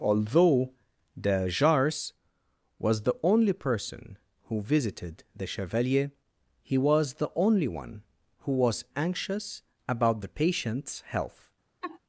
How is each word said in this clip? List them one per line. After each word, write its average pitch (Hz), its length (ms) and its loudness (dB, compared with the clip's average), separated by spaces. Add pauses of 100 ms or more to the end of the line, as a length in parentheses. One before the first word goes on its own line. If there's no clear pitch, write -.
Although 127 720 4 (420)
de 98 340 0
Jars 143 640 2 (680)
was 110 240 0
the - 180 2
only 208 320 4
person - 640 -6 (280)
who 110 140 -4
visited 104 640 -2 (120)
the 98 100 -6
chevalier, 127 680 -2 (520)
he 135 140 -2
was 147 380 2
the 143 200 -4
only 190 320 2
one 80 360 -8 (360)
who 139 140 -4
was 123 320 0 (100)
anxious 180 680 -4 (260)
about 117 360 0
the 98 80 -8
patient's 147 720 -4
health. - 500 -6 (580)